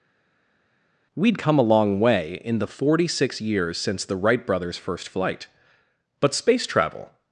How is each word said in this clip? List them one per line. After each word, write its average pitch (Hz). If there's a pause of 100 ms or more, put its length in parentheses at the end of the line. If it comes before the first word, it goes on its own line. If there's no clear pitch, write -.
(1160)
We'd 208
come 151
a 127
long 107
way 92
in 113
the 104
forty 160
six -
years 98
since 98
the 98
Wright 110
brothers' 87
first -
flight. 92 (720)
But 143
space 240
travel! - (200)